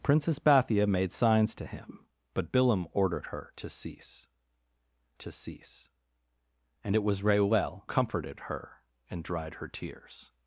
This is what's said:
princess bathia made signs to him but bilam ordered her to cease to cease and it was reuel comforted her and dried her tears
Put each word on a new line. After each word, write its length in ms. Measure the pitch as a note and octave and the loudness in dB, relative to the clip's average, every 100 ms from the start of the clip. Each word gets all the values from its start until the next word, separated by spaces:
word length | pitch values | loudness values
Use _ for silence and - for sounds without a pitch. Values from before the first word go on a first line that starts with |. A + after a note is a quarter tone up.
princess 360 | - D3+ - - | 4 2 2 2
bathia 480 | D3+ C#3 - G#2 G2+ | 4 4 4 2 4
made 240 | F#2+ F#2+ | 2 0
signs 440 | - A2+ A2 A2 | 2 4 6 4
to 100 | - | 0
him 400 | A#2+ F#2+ - - _ _ _ | -8 -10 -12 -18 _ _ _
but 180 | - E2 | -6 0
bilam 360 | B2+ B2+ G2 E2+ | 2 4 2 0
ordered 340 | - F#2+ D#2+ - | 0 0 0 -6
her 260 | D2 C#2+ | -10 -10
to 140 | - - | -12 -8
cease 580 | - D#2+ - - - _ _ _ _ _ _ _ _ _ _ | -6 -8 -12 -18 -18 _ _ _ _ _ _ _ _ _ _
to 140 | - | -10
cease 580 | - - D#2 - - _ _ _ _ _ _ _ _ _ _ | -8 -10 -12 -16 -20 _ _ _ _ _ _ _ _ _ _
and 120 | G#2 G#2+ | 0 0
it 80 | |
was 200 | G#2 G2 | 2 2
reuel 640 | G2+ G#2 G2+ G#2+ D2+ F#2 | 2 4 4 2 0 -8
comforted 560 | - - B2 E2+ C#2+ C#2+ | -2 -2 0 -2 -6 -10
her 440 | - C#2+ - - _ _ _ | -8 -8 -10 -20 _ _ _
and 140 | F2 | -10
dried 300 | E2 E2+ D#2+ | -4 -6 -6
her 140 | - D#2 | -10 -12
tears 640 | - E2+ - - - - _ | -10 -10 -12 -18 -20 -20 _